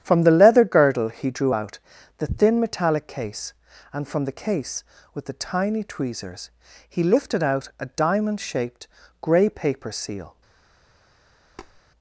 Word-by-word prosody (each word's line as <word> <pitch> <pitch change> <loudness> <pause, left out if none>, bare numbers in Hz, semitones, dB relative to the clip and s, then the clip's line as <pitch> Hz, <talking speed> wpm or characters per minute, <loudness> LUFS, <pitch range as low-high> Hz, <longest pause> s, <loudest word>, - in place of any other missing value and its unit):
From 170 -2 +3
the 165 -1 +7
leather 230 +5 +9
girdle 135 - +4
he 130 +4 -5
drew 130 0 -1
out 105 -5 -4 0.4
the 155 - -3
thin 220 +7 +3
metallic 165 -9 -1
case; 110 0 -8 0.4
and 145 0 -7
from 150 0 -3
the 135 - -4
case, 170 - -5 0.3
with - - -9
the - - -9
tiny 205 +4 -3
tweezers, 115 - -9 0.4
he 175 - -4
lifted 215 - +1
out 135 -2 -1
a - - -7
diamond 200 +10 -1
shaped, 120 -6 -6 0.4
gray 175 +6 +4
paper 135 - -5
seal. 100 -4 -9
155 Hz, 140 wpm, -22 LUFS, 130-195 Hz, 0.4 s, leather